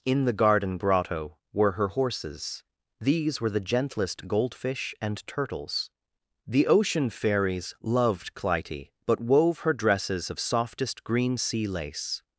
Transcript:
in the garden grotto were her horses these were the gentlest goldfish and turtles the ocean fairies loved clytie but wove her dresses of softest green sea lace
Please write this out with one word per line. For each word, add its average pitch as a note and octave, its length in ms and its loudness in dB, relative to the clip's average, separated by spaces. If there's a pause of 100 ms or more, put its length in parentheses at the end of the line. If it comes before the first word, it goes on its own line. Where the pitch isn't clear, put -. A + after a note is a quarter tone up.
in C3 200 2
the B2 80 2
garden G2+ 440 4
grotto F2 600 0 (160)
were G2+ 200 4
her G2 160 0
horses G2 720 -6 (360)
these D3+ 400 0
were A2+ 100 0
the G#2 100 0
gentlest A2 680 -2
goldfish A#2+ 720 -2
and G#2 280 -4
turtles - 640 -6 (560)
the C3 200 4
ocean E3 420 4
fairies G2 720 0
loved A2+ 520 0
clytie E2 580 -4 (140)
but A#2 140 2
wove D3 400 4
her D#3+ 140 0
dresses G2+ 560 0
of - 100 -8
softest - 640 -4
green B2 340 0
sea A2+ 300 -2
lace E2 560 -6 (160)